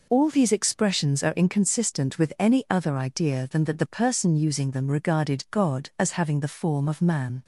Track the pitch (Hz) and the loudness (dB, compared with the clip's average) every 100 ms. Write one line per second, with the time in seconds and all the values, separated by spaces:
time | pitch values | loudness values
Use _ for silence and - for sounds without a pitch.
0 | _ 254 302 285 233 208 - - 208 180 | _ 2 4 4 2 2 0 0 0 2
1 | 147 139 160 160 180 208 190 - 226 - | 0 2 0 2 2 2 0 0 -2 -2
2 | 135 - 160 - 208 262 - 185 160 135 | -4 0 -2 2 2 2 2 -2 0 -2
3 | 131 156 160 131 131 156 156 151 160 - | -4 -2 -2 -2 -2 0 0 -2 -4 0
4 | 247 240 180 156 156 143 135 131 135 147 | 0 2 0 2 0 0 -2 -2 -2 -2
5 | 180 156 147 135 - 214 180 131 - - | 0 0 0 -4 -4 -2 0 -2 -6 -4
6 | 190 - 160 147 147 - 170 147 143 151 | -4 -2 -2 -2 -4 -4 -2 0 -2 0
7 | 175 156 127 127 | 0 0 -4 -8